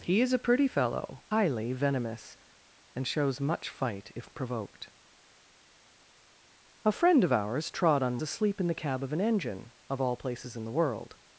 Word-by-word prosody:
He 185 +4 +3
is 255 +1 +3
a 255 - +4
pretty 250 +4 +4
fellow - - -2
highly 140 - +1
venomous, 130 -4 -2 0.6
and 130 +1 -4
shows 140 0 0
much 145 +4 -1
fight 105 -7 -5
if 120 - -11
provoked. 120 -6 -7 1.9
A 215 - +5
friend 345 - +6
of 175 - +3
ours 125 +7 0
trod 155 -6 +3
on 125 -1 0
asleep 200 +6 -1
in 180 - +1
the 170 - +1
cab 135 -4 -3
of 135 +3 -4
an 170 - 0
engine, 190 - -1 0.2
of 135 -1 -2
all 125 -1 +1
places 125 -1 -7
in 115 - -7
the 115 +7 -5
world. 145 -10 -1
135 Hz, 170 wpm, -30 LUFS, 120-185 Hz, 1.9 s, friend